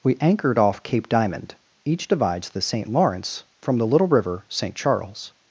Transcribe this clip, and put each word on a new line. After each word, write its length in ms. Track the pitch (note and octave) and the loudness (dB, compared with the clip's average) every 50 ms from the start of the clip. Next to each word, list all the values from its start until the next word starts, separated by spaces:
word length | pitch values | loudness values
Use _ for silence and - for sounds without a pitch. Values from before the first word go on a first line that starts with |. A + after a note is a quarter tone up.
| _ | _
We 140 | C3 C3 - | 2 0 4
anchored 380 | D3 E3 G3+ G#3 - C3+ A#2+ | 2 2 2 2 0 2 4
off 240 | A#2 G#2+ G2+ G2 - | 4 4 2 2 -2
Cape 260 | _ - - A2+ G#2+ | _ -2 -2 -2 -2
Diamond, 460 | _ A#2+ A2+ A2 G2+ E2 F2+ - - - _ _ _ _ _ _ | _ 0 2 2 0 -2 -6 -12 -14 -20 _ _ _ _ _ _
each 220 | C#3+ E3 E3 - | -4 -4 -4 -2
divides 420 | - G3+ D3+ A#2 F#2 F2 F2+ - - | -2 0 0 0 0 -2 -4 -8 -8
the 120 | _ G2 | _ -6
Saint 260 | - - - A2+ G2+ | -6 -4 -4 -6 -4
Lawrence 560 | A2 A2+ D3+ F#3+ C3 F#2 F#2 F2 - - - - _ _ _ | -2 0 2 2 2 0 -4 -8 -10 -10 -12 -16 _ _ _
from 160 | - - C3 | -4 -2 0
the 80 | A#2 A2+ | 0 2
little 220 | A2 C3 E3+ F#3+ | 2 4 2 4
river 380 | F3+ D3+ A#2+ F#2 F2+ F2+ F#2 - _ | 4 4 2 2 0 -6 -6 -8 _
Saint 240 | - - B2 F#2+ F#2+ | -8 -6 -6 -6 -8
Charles. 600 | - - C#3+ B2 G2+ - F#2+ G#2 - - - _ _ _ _ | -4 0 0 0 0 -2 -10 -14 -16 -18 -18 _ _ _ _